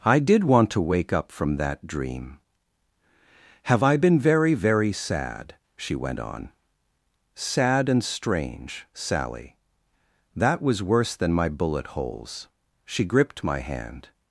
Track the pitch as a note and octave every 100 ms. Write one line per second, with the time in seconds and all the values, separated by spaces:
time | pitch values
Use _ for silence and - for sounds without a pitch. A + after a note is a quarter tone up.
0 | A2 C#3+ C#3+ G#3+ E3+ B2 A2 G#2 E2 F2+
1 | E2+ F2 - - D2 D2 C#2+ C#2+ D2+ D2+
2 | C2 B1+ B1+ C2+ _ _ _ _ _ _
3 | _ _ _ _ _ _ - A#2+ C3+ D3
4 | F3+ E3 C#3 D#3 D#3+ D3 G2+ G#2+ G#2+ G2
5 | - E2+ B1+ A1 - - _ - - C#2
6 | C2 A#1+ A1 A1 - _ _ _ _ _
7 | _ _ _ - - - B2+ C3+ C3+ B2+
8 | - - A#2+ F2+ C2 A#1 B1+ - - -
9 | - E2 B1 A#1+ B1 _ _ _ _ _
10 | _ _ _ - A#2+ E3+ C#3+ G2+ F#2 A#2
11 | A#2 - F2 E2+ E2+ D2 E2+ D2 - -
12 | B1+ A1+ A1+ - - _ _ _ - -
13 | F2+ A#2+ C#3+ - D#2+ C#2+ C2 B1+ A1+ B1+
14 | - _ _